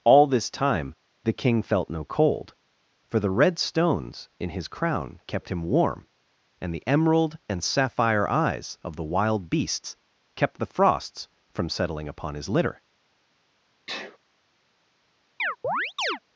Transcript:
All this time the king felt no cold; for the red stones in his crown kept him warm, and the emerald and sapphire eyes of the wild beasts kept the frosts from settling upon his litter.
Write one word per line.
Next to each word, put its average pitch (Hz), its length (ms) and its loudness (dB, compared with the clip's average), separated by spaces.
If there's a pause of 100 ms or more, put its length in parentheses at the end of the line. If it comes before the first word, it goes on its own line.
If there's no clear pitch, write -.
All 139 220 10
this 131 240 0
time 95 460 -2 (280)
the 113 100 0
king 117 280 2
felt 98 280 0
no - 140 -4
cold; - 520 0 (520)
for 113 120 0
the 95 100 2
red 147 300 2
stones 110 720 -2 (100)
in 90 100 -4
his 82 180 -6
crown 107 600 -4
kept - 220 -8
him 90 120 -2
warm, 92 460 0 (520)
and 87 140 -4
the 82 140 -6
emerald 160 500 2 (100)
and 90 160 -2
sapphire 117 640 0
eyes 110 560 -2
of 85 120 -8
the 82 80 -6
wild 95 480 0
beasts - 460 -4 (380)
kept - 220 -2
the 113 80 -2
frosts - 600 0 (260)
from 85 160 -2
settling 78 380 -4
upon 73 260 -8
his 73 160 -10
litter. 131 320 -2 (3500)